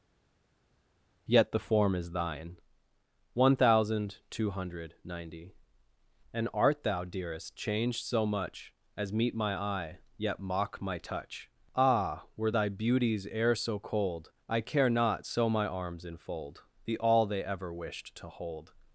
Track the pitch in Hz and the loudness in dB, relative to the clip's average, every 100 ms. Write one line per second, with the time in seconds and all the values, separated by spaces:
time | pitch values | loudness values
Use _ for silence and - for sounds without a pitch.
0 | _ _ _ _ _ _ _ _ _ _ | _ _ _ _ _ _ _ _ _ _
1 | _ _ - 117 107 107 - 110 101 92 | _ _ 4 6 6 -2 2 4 6 2
2 | 85 87 85 73 82 90 _ _ _ _ | -2 -2 -2 -4 -10 -14 _ _ _ _
3 | _ _ _ 120 131 135 120 113 107 107 | _ _ _ 4 4 6 6 6 4 0
4 | 104 - _ - 107 95 92 85 82 - | -2 -8 _ -4 -2 -2 -6 -6 -10 -12
5 | 90 87 82 82 90 - - _ _ _ | -10 -8 -8 -12 -14 -20 -20 _ _ _
6 | _ _ - 117 113 104 123 151 113 90 | _ _ -8 -4 -2 2 2 2 -2 -2
7 | 90 95 87 80 - - - 107 120 120 | -4 -6 -4 -6 -10 -8 -2 0 0 -2
8 | - 117 110 104 92 - - _ _ - | -2 0 0 0 -4 -8 -18 _ _ -8
9 | 101 107 120 113 107 92 101 98 80 78 | -2 0 0 0 -2 -2 -2 -4 -6 -12
10 | - - 104 92 95 92 101 - 95 90 | -20 -4 -4 -2 -2 0 -2 -4 -6 -6
11 | - 87 - - - _ _ - 131 117 | -6 -8 -8 -16 -16 _ _ 2 4 4
12 | 90 78 - - 110 110 104 98 113 123 | 0 -6 -12 -2 0 2 0 0 2 2
13 | 120 107 95 110 117 117 - 104 - 107 | 2 0 -2 0 2 2 -2 -4 -2 0
14 | 98 85 - _ - 117 - 147 131 120 | 0 -2 -10 _ -4 -4 0 2 4 4
15 | 117 92 - - 117 110 104 92 90 85 | 2 0 -4 0 2 2 0 -2 -6 -6
16 | 87 82 - 85 73 - _ _ - 113 | -10 -10 -8 -8 -8 -14 _ _ -6 0
17 | 113 113 107 101 95 95 90 85 80 - | 4 4 4 0 -2 -4 -6 -6 -8 -10
18 | - - 87 - 85 80 82 - - | -14 -14 -14 -10 -8 -8 -12 -20 -20